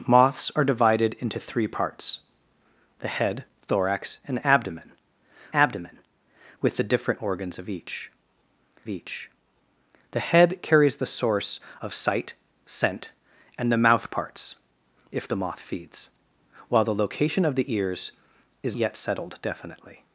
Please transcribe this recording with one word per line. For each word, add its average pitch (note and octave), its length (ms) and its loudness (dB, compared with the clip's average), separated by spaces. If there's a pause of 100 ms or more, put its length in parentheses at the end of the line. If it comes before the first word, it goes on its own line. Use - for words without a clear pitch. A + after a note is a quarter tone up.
Moths B2 480 6
are D3+ 80 2
divided A2+ 560 4
into A#2 200 -4
three - 280 -2
parts, - 520 -6 (800)
the - 60 -6
head, A2 360 -2 (240)
thorax, G2 500 -2 (100)
and B2+ 160 -4
abdomen A2+ 500 2 (600)
abdomen, A#2 480 0 (600)
with - 160 2
the B2 60 0
different A#2 380 0
organs F#2+ 360 -4
of F#2 100 -12
each - 420 -10 (760)
each. - 420 -10 (800)
The C3 100 -4
head F3 400 6
carries D3 360 4
the C3 100 -4
source - 540 -2 (200)
of G#2+ 140 -8
sight, - 400 -2 (320)
scent, - 460 -4 (440)
and A#2+ 160 0
the A#2 60 4
mouth A#2 320 4
parts, - 460 -8 (560)
if - 160 -6
the G#2+ 80 -2
moth F#2+ 240 -6
feeds, - 500 -12 (600)
while A2+ 160 4
the G#2+ 100 0
location D3 500 0
of B2 100 0
the B2+ 160 -2
ears F#2+ 420 -4 (500)
is A2 120 -2
yet A2+ 220 -2
settled F2+ 440 -4
definitely. - 640 -10 (120)